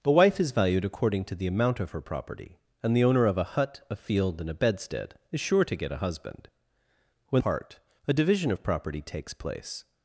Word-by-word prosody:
A 145 - +5
wife 190 +5 +8
is 170 -7 +2
valued 95 -4 +2
according 100 0 -1
to 100 - -8
the 95 +1 -5
amount 120 +7 +1
of 95 - -4
her - - -7
property, - - -9 0.2
and 115 +1 +2
the 120 - +6
owner 125 -2 +6
of 100 -2 +1
a 90 -1 -2
hut, 140 -1 -1
a 105 - -5
field, 95 -5 -1
and 80 - -6
a 80 - -6
bedstead 110 +2 -1 0.2
is 155 - -3
sure 195 +6 +4
to - - -4
get - - -5
a - - -5
husband. 90 -6 -7 0.8
When - - +3
part, - - -1 0.3
a 145 - +4
division 155 - +3
of 95 - -4
property 75 -1 -3
takes - - -9
place. - - -8
110 Hz, 215 wpm, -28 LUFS, 95-140 Hz, 0.8 s, wife